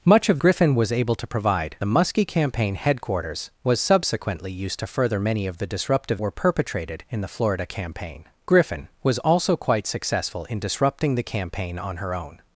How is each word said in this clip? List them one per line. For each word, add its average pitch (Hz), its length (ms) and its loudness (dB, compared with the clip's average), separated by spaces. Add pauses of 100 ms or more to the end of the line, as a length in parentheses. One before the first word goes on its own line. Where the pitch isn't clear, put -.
Much 202 260 6
of 160 100 4
Griffin 165 360 4
was 113 160 2
able 117 240 0
to - 120 -6
provide 95 540 -2
the 104 60 -2
Muskie 170 400 2
campaign 120 500 0
headquarters 92 760 -2 (120)
was 123 200 2
subsequently 104 680 0
used 92 300 -6
to 107 60 -4
further 110 340 0
many 104 260 0
of 87 120 -6
the 104 80 -4
disruptive 101 560 -2
were 104 120 -2
perpetrated 87 800 -2
in 110 120 -4
the 95 80 -6
Florida 98 360 0
campaign. 82 600 -8 (200)
Griffin - 440 2 (140)
was 127 160 2
also 165 360 2
quite 113 320 0
successful - 600 -4
in 110 100 -4
disrupting 139 560 0
the 120 80 0
campaign 90 560 -4
on 90 180 -6
her 92 160 -4
own. 85 280 -8 (160)